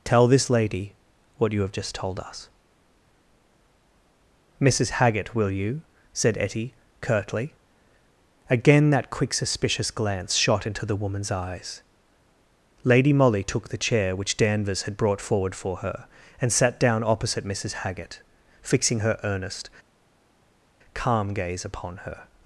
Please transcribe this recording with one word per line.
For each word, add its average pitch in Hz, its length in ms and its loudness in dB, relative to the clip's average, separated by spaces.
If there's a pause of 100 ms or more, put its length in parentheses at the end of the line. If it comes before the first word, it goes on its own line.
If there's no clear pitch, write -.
"Tell 120 240 6
this 127 220 6
lady 104 460 0 (400)
what 110 180 0
you 104 80 0
have 98 100 -2
just - 240 -10
told 95 240 -8
us, - 300 -16 (2000)
Missus 135 320 4
Haggett, 110 420 0
will 107 180 0
you?" 104 320 -4 (300)
said 110 240 2
Etty, 110 380 -4 (260)
curtly. 110 540 -2 (920)
Again 147 440 6
that 131 180 0
quick, - 240 -4
suspicious - 560 -2
glance 101 460 -4
shot 107 320 2
into 104 200 -6
the 101 120 -2
woman's 101 340 -4
eyes. 92 520 -6 (1000)
Lady 131 300 4
Molly 123 300 4
took - 260 -6
the - 80 -8
chair 95 400 0
which 98 200 -4
Danvers 104 460 0
had 101 140 -8
brought 101 240 0
forward 95 340 -2
for 92 220 -6
her, - 300 -8 (340)
and 123 100 0
sat - 280 2
down 113 240 4
opposite 110 420 -2
Missus 98 400 -8
Haggett, 87 360 -10 (420)
fixing 123 380 0
her 107 220 0
earnest, 95 480 -6 (1200)
calm 107 400 -2
gaze 90 320 -6
upon 92 340 -12
her. - 300 -14 (160)